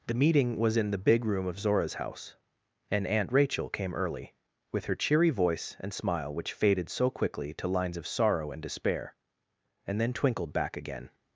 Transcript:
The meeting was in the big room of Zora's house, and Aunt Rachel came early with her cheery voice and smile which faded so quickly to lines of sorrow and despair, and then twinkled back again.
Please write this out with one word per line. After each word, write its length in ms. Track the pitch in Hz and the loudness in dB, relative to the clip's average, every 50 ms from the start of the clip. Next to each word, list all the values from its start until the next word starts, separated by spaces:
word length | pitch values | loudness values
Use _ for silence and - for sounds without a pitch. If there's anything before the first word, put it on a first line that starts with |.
| _ | _
The 60 | - 117 | -2 2
meeting 440 | 120 139 160 156 147 127 120 120 | 4 4 6 6 4 4 4 2
was 200 | - 113 113 110 | 2 2 4 4
in 140 | 113 107 104 | 2 2 2
the 60 | 101 | -2
big 280 | 95 98 - 117 117 120 | 2 4 4 4 4 4
room 200 | 110 101 95 92 | 0 0 0 0
of 140 | 92 87 98 | -2 -4 0
Zora's 360 | 101 107 104 98 85 78 - | 0 2 2 2 2 0 -4
house, 400 | - 62 53 - - - - - _ _ _ _ _ _ _ _ _ _ _ | -6 -6 -6 -8 -10 -14 -18 -18 _ _ _ _ _ _ _ _ _ _ _
and 160 | 104 104 95 | -2 0 0
Aunt 260 | 76 104 110 98 - | 2 0 0 0 2
Rachel 380 | 120 139 143 135 - - 78 - | 4 4 4 4 0 -4 -4 -4
came 240 | - - 98 90 - | -4 -4 -4 -4 -2
early 400 | 71 95 87 73 64 67 - _ _ _ _ _ _ _ _ | -2 -2 -2 -2 -4 -8 -12 _ _ _ _ _ _ _ _
with 140 | - 104 - | -4 -4 -2
her 100 | - 95 | -2 -2
cheery 340 | - - - 147 156 170 170 | -2 0 0 2 4 4 2
voice 460 | 131 104 90 87 85 - - - - - | 4 4 2 2 2 -2 -6 -12 -12 -10
and 140 | - 98 - | -10 -8 -8
smile 400 | - - 95 87 82 71 73 73 | -2 -2 -2 0 0 -2 -4 -4
which 200 | 80 82 - - | -4 -6 -6 -2
faded 360 | - 110 104 98 92 85 - | 2 4 4 4 2 0 -6
so 200 | - - 127 131 | -2 0 0 0
quickly 440 | - - 107 - - - 71 73 80 | 0 0 -2 -2 -2 -4 -6 -6 -6
to 120 | - - | -4 -4
lines 300 | 92 92 92 92 90 87 | -2 0 0 -2 -2 -4
of 100 | 85 80 | -6 -8
sorrow 440 | - - - 117 107 95 82 78 73 | -6 -2 2 2 2 2 0 -2 -4
and 100 | 71 78 | -6 -6
despair, 540 | 76 73 - - - 104 87 73 53 - _ _ _ _ _ _ _ _ _ _ _ _ _ _ _ | -8 -8 -8 -2 0 0 0 0 -4 -8 _ _ _ _ _ _ _ _ _ _ _ _ _ _ _
and 140 | - 101 107 | -4 -2 0
then 140 | 117 120 123 | 0 -2 0
twinkled 400 | - - 135 113 - 87 76 - | 0 0 0 0 0 -6 -2 0
back 240 | 82 76 76 - | -2 -2 -2 -4
again. 320 | 76 76 - 69 62 62 - _ _ _ _ _ | -8 -8 -8 -8 -8 -10 -14 _ _ _ _ _